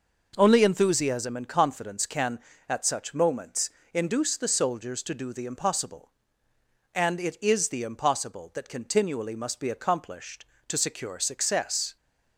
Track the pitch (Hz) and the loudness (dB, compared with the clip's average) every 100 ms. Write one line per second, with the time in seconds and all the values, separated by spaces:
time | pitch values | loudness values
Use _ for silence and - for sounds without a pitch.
0 | _ _ _ - 208 233 208 180 196 165 | _ _ _ 6 8 8 6 6 2 4
1 | 143 123 120 120 123 175 151 - 107 101 | 0 -2 -4 -6 -2 2 2 2 -10 -6
2 | - 156 123 117 - - - 123 - 120 | -4 -2 -2 -4 -12 -20 -6 -2 -2 -4
3 | - 151 170 123 87 - - _ _ 170 | -6 2 2 2 -6 -6 -6 _ _ -2
4 | 170 247 311 - 233 - 139 117 120 127 | 0 0 0 -2 -2 2 0 0 -8 -8
5 | - 135 127 123 123 127 190 - - 82 | -8 -6 -8 -8 -8 -2 -2 0 -6 -12
6 | - _ _ _ _ _ _ _ _ 185 | -20 _ _ _ _ _ _ _ _ 0
7 | 170 175 175 - 208 214 - 127 113 113 | 0 0 -4 -2 2 2 0 -4 -6 0
8 | 147 135 - 98 85 - - 131 113 208 | 2 2 -4 -10 -12 -12 -10 -12 0 0
9 | 196 131 107 113 120 - 127 110 - 175 | 2 -4 -6 -6 -8 -4 -4 -2 0 0
10 | - 87 - - - _ - 160 151 - | -2 -16 -14 -18 -20 _ -6 -2 -2 -4
11 | 113 90 - 131 - 190 - - - - | -10 -4 -6 -2 0 0 0 -4 -4 -10
12 | _ _ _ | _ _ _